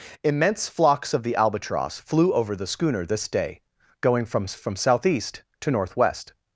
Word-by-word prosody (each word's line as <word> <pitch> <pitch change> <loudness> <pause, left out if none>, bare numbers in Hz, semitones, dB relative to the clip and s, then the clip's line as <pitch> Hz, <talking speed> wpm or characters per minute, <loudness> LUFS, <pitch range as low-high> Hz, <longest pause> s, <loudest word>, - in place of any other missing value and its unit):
Immense 160 +8 +2
flocks 145 -4 +3
of 150 - +1
the 120 0 -3
albatross 110 -1 0
flew 165 +3 +3
over 105 -3 0
the 100 0 -7
schooner 125 - -1
this 110 +4 -2
day, - - -3 0.4
going 120 -1 +3
from 105 -3 -3
from 100 0 -7
southeast 120 - +1 0.2
to - - -3
northwest. - - 0
120 Hz, 155 wpm, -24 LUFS, 105-150 Hz, 0.4 s, flocks